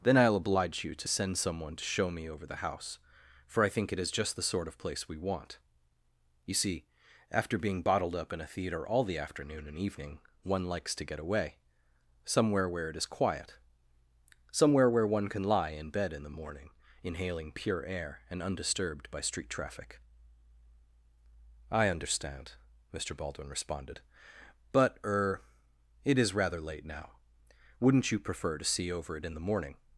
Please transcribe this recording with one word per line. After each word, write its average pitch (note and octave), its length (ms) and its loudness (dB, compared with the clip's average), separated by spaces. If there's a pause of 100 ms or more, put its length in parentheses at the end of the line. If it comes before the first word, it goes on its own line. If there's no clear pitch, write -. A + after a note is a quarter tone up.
"Then B2+ 140 8
I'll A#2+ 180 8
oblige F#2 480 2
you D2 120 -6
to - 140 -6
send F#2+ 300 0
someone D#2+ 400 -2
to - 80 -10
show F#2+ 260 0
me D#2+ 180 -6
over D#2 180 -10
the - 160 -8
house, - 360 -6 (480)
for A2 180 4
I G2+ 40 4
think G2+ 220 0
it F#2 80 -2
is F2 120 -2
just - 260 -2
the A2+ 60 -4
sort E2+ 260 -2
of - 100 -14
place - 300 -6
we E2 80 -8
want. F2+ 420 -6 (840)
You G2+ 100 -6
see, F#2+ 320 -2 (440)
after A2 280 0
being F#2+ 240 0
bottled F#2 320 4
up E2 180 -4
in E2 80 -6
a D#2 60 -8
theatre E2+ 400 -4
all A#2+ 160 4
the F#2 160 0
afternoon D2+ 480 -8
and D2+ 100 -10
evening, D2+ 440 -6 (220)
one F#2 260 0
likes F2 260 -4
to F2 100 -8
get D2 140 -6
away E2+ 380 -2 (680)
somewhere G2+ 440 4
where E2+ 200 -4
it D#2 80 -8
is D#2 80 -4
quiet - 540 -2 (920)
somewhere C#3 360 8
where A#2 180 6
one G#2 220 2
can G2 140 -4
lie F#2+ 280 4
in D#2 200 -8
bed F#2+ 220 0
in D2 100 -8
the D2 60 -12
morning D2 420 -12 (320)
inhaling E2+ 480 -4
pure F#2 340 -2
air E2+ 360 -6 (100)
and F2 100 -6
undisturbed F2+ 720 -2
by D2 100 -6
street - 280 -6
traffic." - 520 -10 (1700)
"I G#2+ 180 4
understand," C#2+ 640 -4 (400)
Mister - 220 -6
Baldwin D2 340 -8
responded, C#2+ 520 -8 (680)
"but C3 320 4
er G2+ 380 2 (640)
it C3+ 140 4
is G#2 140 2
rather F2+ 280 0
late D#2 240 -8
now; - 340 -12 (640)
wouldn't B2+ 320 6
you G#2 80 0
prefer E2 380 -4
to E2 60 -10
see F2 280 0
over E2 240 -4
it D2+ 80 -8
in D#2+ 100 -6
the D#2+ 120 -6
morning? E2 300 0 (200)